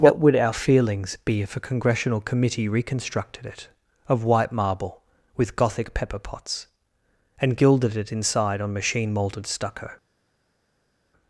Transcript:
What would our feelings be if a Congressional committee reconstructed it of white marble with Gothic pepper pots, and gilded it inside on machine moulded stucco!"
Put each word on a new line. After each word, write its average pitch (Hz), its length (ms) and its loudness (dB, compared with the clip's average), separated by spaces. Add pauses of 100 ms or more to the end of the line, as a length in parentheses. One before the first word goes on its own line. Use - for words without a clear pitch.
What 147 160 8
would 147 180 6
our 117 180 2
feelings 107 720 0
be 104 180 0
if - 120 -8
a - 40 -6
Congressional 117 600 0
committee 123 460 -2
reconstructed 113 800 -4
it - 220 -16 (420)
of 120 140 2
white 113 280 2
marble 98 520 -4 (340)
with 120 180 -2
Gothic 117 380 0
pepper - 240 -4
pots, - 480 -10 (720)
and 131 160 0
gilded 131 400 4
it 107 160 -6
inside 104 500 -2
on 104 120 -4
machine 107 400 -2
moulded 101 320 -2
stucco!" - 460 -8 (1400)